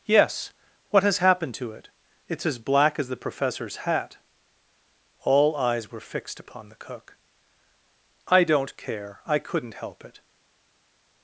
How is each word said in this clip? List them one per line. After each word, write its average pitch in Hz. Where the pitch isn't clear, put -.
"Yes, 208
what 190
has 196
happened 180
to 120
it? -
It's -
as 139
black 139
as 139
the 123
Professor's -
hat." 143
All 147
eyes 120
were 113
fixed -
upon 110
the -
cook. -
"I 185
don't 147
care, 104
I 151
couldn't 147
help -
it. -